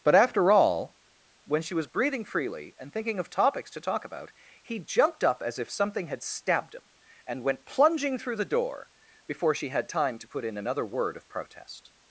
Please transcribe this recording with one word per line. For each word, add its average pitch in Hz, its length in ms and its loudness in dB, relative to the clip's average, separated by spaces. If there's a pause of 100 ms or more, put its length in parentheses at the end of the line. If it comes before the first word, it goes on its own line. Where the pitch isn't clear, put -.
But 151 120 6
after 196 360 6
all, 117 460 4 (480)
when 151 160 0
she 160 120 -8
was 160 140 -2
breathing 247 380 -2
freely, 90 540 -4
and 143 120 -12
thinking 214 280 -4
of 175 100 -6
topics 220 420 0
to 156 100 -10
talk 202 240 -4
about, - 260 -12 (320)
he 226 160 -8
jumped 247 440 2
up 135 200 2
as 120 160 -4
if 120 100 -4
something 202 380 -4
had 139 160 -8
stabbed - 520 -2
him, - 80 -14 (420)
and 123 180 -6
went 135 220 -2
plunging 285 520 2
through 240 180 -6
the 196 100 -2
door, 78 440 -2 (380)
before 147 280 0
she 139 140 -8
had 135 180 -2
time 139 320 -2
to 113 80 -18
put 131 180 -6
in 110 120 -4
another 120 280 -2
word 101 300 -2
of - 120 -14
protest. - 640 -12 (180)